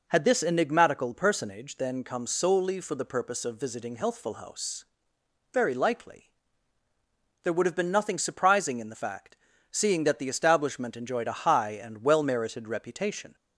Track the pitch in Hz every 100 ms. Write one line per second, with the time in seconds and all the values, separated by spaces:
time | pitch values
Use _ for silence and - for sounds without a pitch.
0 | _ 170 190 247 160 170 151 160 165 139
1 | 123 113 190 202 107 98 139 - 131 131
2 | 123 123 117 - 175 190 185 190 - 139
3 | 127 127 117 123 120 113 135 117 117 120
4 | 214 233 113 101 90 - - - - _
5 | _ _ _ _ _ 254 202 123 185 240
6 | - - _ _ _ _ _ _ _ _
7 | _ _ _ _ 180 170 180 175 175 202
8 | 208 175 - - 185 202 160 123 107 110
9 | 110 98 _ _ _ _ _ - 214 175
10 | 151 143 131 - 165 165 143 - 120 120
11 | 120 127 117 107 170 139 107 107 113 110
12 | 120 156 143 123 113 127 113 107 - -
13 | 208 - - _ _